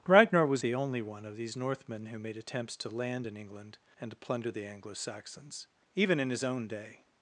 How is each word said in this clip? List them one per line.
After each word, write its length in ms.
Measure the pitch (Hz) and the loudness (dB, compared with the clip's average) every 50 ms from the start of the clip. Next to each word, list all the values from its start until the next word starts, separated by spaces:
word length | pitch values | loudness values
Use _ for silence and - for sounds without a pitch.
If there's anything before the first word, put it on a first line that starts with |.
| _ | _
Ragnar 400 | - 180 202 226 196 180 175 160 | 12 12 12 12 10 8 6 6
was 160 | 143 139 123 | 6 4 2
the 140 | 117 117 120 | 2 0 0
only 260 | 131 139 139 127 120 | 0 -2 -2 -2 -4
one 240 | 107 107 104 104 107 | -4 -6 -10 -10 -12
of 120 | 107 104 | -12 -8
these 180 | 110 117 113 113 | -8 -8 -8 -6
Northmen 520 | 131 127 131 135 - - - 113 107 110 | -4 -4 -4 -4 -4 -6 -12 -10 -10 -10
who 120 | 110 117 110 | -10 -10 -10
made 180 | 107 110 107 | -8 -8 -10
attempts 380 | 110 110 - - 127 117 113 - | -10 -12 -6 -6 -6 -6 -6 -10
to 120 | - - 113 | -12 -10 -8
land 380 | 107 117 123 123 127 127 123 | -6 -6 -4 -4 -4 -6 -6
in 120 | 113 104 | -8 -10
England 400 | 104 107 98 104 101 104 107 107 _ _ _ _ _ | -12 -14 -14 -16 -16 -18 -18 -20 _ _ _ _ _
and 80 | 127 110 | -12 -12
to 80 | 110 | -12
plunder 320 | _ - - 127 120 113 117 | _ -6 -4 -4 -4 -4 -6
the 160 | 104 110 101 | -6 -6 -8
Anglo 280 | 101 104 101 - 107 101 | -8 -12 -12 -14 -14 -12
Saxons, 760 | - - 123 107 104 - - - - 139 147 - - - _ _ _ _ _ _ | -10 -10 -10 -10 -12 -14 -16 -18 -18 -18 -16 -16 -16 -16 _ _ _ _ _ _
even 260 | 185 202 190 175 147 | 0 2 2 2 2
in 100 | 135 131 | 2 -2
his 120 | 123 113 131 | -2 -2 -2
own 240 | 127 127 127 113 | -4 -2 -4 -6
day. 340 | 104 110 104 107 113 110 - _ _ _ _ | -8 -8 -10 -12 -14 -20 -20 _ _ _ _